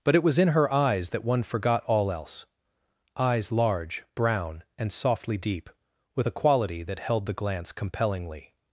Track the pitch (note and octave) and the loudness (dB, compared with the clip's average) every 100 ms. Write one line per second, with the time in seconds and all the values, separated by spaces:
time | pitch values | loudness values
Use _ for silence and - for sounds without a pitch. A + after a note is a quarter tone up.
0 | - E3 D#3+ C#3 F#3 D#3 C#3 C#3 C#3 G2 | 4 4 4 4 4 4 4 4 2 2
1 | F2+ A2 A2 B2 A2+ A2 A#2 A#2 - A2 | -2 -4 0 -2 0 -2 2 0 2 2
2 | G2 E2+ D2+ - - _ _ _ _ _ | 2 -2 -6 -10 -10 _ _ _ _ _
3 | _ - B2+ A#2+ G2+ A2+ A#2 F#2 D#2+ - | _ -2 0 0 0 2 2 0 -4 -10
4 | _ - A#2 G#2+ E2 D#2+ - - A2 - | _ -2 0 0 -4 -10 -18 -8 -4 0
5 | C3 A2+ - G#2 G#2+ F2+ - _ _ _ | 0 -2 -2 -4 -2 -4 -8 _ _ _
6 | _ - A2+ - D3+ C3+ G2+ E2+ E2+ F#2+ | _ -4 -4 0 2 2 0 -6 -8 -8
7 | - A2+ G2+ G2 G2+ F#2+ F2 - G2+ - | -2 -2 -2 -4 -4 -4 -6 -6 -8 -2
8 | A2+ F#2+ F2 D#2 - _ _ | -2 -2 -8 -12 -16 _ _